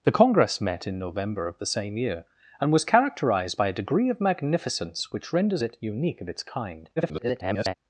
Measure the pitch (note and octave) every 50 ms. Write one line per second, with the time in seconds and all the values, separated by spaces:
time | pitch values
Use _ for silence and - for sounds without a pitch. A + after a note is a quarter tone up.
0 | _ C#3+ - - A3+ C4 A#3 F3+ A#2+ - - - G#2+ F#2+ F2 E2+ - G#2+ F#2+ F#2
1 | F#2 F2+ E2+ G2 G2 G#2 G#2+ G2 E2+ F2 E2+ _ G#2 - - A#2 G2+ G#2 G#2 A2+
2 | B2+ A#2 F2 E2 - _ _ _ _ - - - C#3 D3+ D#3 D#3+ D#3 - - A#3
3 | C4+ C#4+ - - D#3 B2 G2+ F#2 F2+ F#2 - - G#2 G2 F#2 G#2+ G2 - C#3 G3
4 | B3 B3+ A#3 - G3+ F#3+ F3+ - C#3+ C#3+ D#3+ D#3+ - B2+ - - E2+ E2+ E2 -
5 | - - - G#2 - - - F3 G3+ G#3+ G3 D#3 - - - _ B2 A2 G#2 A2+
6 | D#3+ F3 - - - F2 E2 - - - - B2+ A2+ F#2+ E2 D#2+ D#2+ - _ E3
7 | D#3+ - D3+ - - - B2 - F#2 F#2 G2+ G2 - F#2+ F#2 _ _